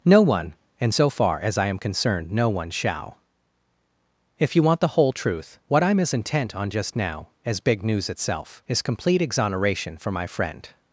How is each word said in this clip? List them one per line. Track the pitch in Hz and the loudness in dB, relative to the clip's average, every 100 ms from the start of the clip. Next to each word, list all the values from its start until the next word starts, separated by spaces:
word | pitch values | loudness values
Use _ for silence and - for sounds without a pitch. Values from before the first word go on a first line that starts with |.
"No | 170 208 | 8 8
one; | 190 95 80 - _ _ | 8 2 -2 -14 _ _
and | 120 | 0
so | 107 147 | 2 2
far | - 101 78 | 4 0 2
as | 98 104 | -2 0
I | 101 | -2
am | 95 | -2
concerned | 104 98 120 92 82 | -4 -2 -2 -2 -2
no | 107 117 | 0 0
one | 95 82 | 0 -6
shall. | - 113 87 - - _ _ _ _ _ _ _ _ _ _ _ _ | -4 -4 -4 -10 -18 _ _ _ _ _ _ _ _ _ _ _ _
If | 147 | 0
you | 170 | 2
want | 156 165 | 2 2
the | 160 | 2
whole | - 139 | 2 2
truth, | - 113 82 - - _ | 0 -4 -4 -8 -20 _
what | 143 | 2
I'm | 180 202 | 4 2
as | 165 | 2
intent | 127 - 151 117 | -2 -2 -4 -4
on | - 101 | -4 -4
just | 104 101 | -2 -4
now | 117 92 78 - _ | -4 -4 -6 -14 _
as | - 101 | -6 -2
big | - 107 | 0 0
news | 107 107 92 | 0 -2 -4
itself | 90 - 80 - - - | -6 -4 -6 -8 -18 -6
is | 123 | -4
complete | - 117 180 180 | -4 -2 0 0
exoneration | 156 131 107 92 101 92 - 80 | 0 0 0 0 0 0 -6 -8
for | 107 | -6
my | 92 87 | -4 -6
friend. | - 85 - - _ _ | -4 -6 -6 -20 _ _